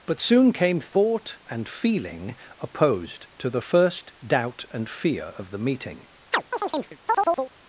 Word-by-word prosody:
But 165 - -2
soon 250 +1 +7
came 180 -5 +2
thought 215 +3 0
and 115 -2 -7
feeling 180 - -3 0.2
opposed - - -1
to 130 - -3
the 125 -1 -2
first 175 +7 +2
doubt 125 -5 0
and 110 -2 -6
fear - - -3
of 100 -2 -13
the 100 - -8
meeting. 130 +3 -5
150 Hz, 125 wpm, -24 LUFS, -, 0.2 s, soon